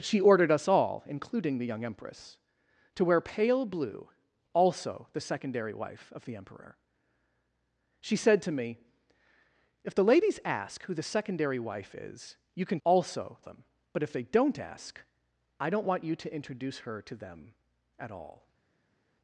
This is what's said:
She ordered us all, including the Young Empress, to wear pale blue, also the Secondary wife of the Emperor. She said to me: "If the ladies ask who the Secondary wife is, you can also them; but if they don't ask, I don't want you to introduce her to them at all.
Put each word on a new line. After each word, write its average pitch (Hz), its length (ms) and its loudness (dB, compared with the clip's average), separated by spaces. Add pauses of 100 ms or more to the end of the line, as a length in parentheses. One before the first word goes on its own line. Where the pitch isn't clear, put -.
She - 180 2
ordered 185 320 8
us 151 160 4
all, 120 380 4
including 147 540 -4
the 123 60 -2
Young 113 200 -4
Empress, - 540 -12 (560)
to 185 100 2
wear 170 160 4
pale 247 440 0
blue, 135 440 -6 (440)
also 165 600 2
the 151 80 -4
Secondary 123 520 -4
wife 104 420 -10
of 131 100 -14
the 120 100 -8
Emperor. 95 420 -18 (1200)
She - 140 0
said 208 260 6
to 185 100 -4
me: 120 280 -4 (1040)
"If 214 100 -8
the 196 100 2
ladies 330 400 4
ask 117 400 -6
who 180 120 -8
the 156 80 -4
Secondary 156 560 -2
wife 104 340 -8
is, - 440 -14 (180)
you 180 100 -4
can 175 180 -2
also 170 560 2
them; - 240 -20 (300)
but 151 80 -4
if 147 100 -4
they 127 120 -4
don't 247 340 2
ask, 82 440 -12 (580)
I 147 100 -2
don't 202 160 -2
want 185 180 0
you 160 120 -2
to 160 200 -10
introduce 135 440 -8
her 110 240 -10
to - 100 -14
them 98 400 -16 (460)
at 120 100 -10
all. - 380 -16 (760)